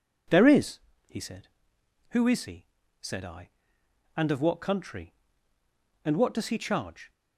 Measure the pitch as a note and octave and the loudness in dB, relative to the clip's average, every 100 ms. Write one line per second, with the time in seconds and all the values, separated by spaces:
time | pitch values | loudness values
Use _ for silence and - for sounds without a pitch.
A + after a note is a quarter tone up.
0 | _ _ _ E3+ C4 C4 - - _ _ | _ _ _ 6 8 6 4 -12 _ _
1 | _ G#2 - F#2+ _ _ _ _ _ _ | _ -14 -12 -16 _ _ _ _ _ _
2 | _ A#3+ A#3+ B3 - E2+ _ _ _ _ | _ 0 2 0 -4 -14 _ _ _ _
3 | - F#2+ F#2 E2+ F#2 _ _ _ _ _ | -10 -8 -8 -14 -18 _ _ _ _ _
4 | _ - D#3 C#3 D#3 - - G3 - G2 | _ -4 -2 0 -2 -2 -4 -4 -6 -14
5 | E2 _ _ _ _ _ _ _ _ _ | -16 _ _ _ _ _ _ _ _ _
6 | D#3 D3+ A#3+ - - A3+ - F#3+ F2+ - | -4 0 0 -2 -6 -6 -4 -6 -6 -16
7 | - _ _ | -20 _ _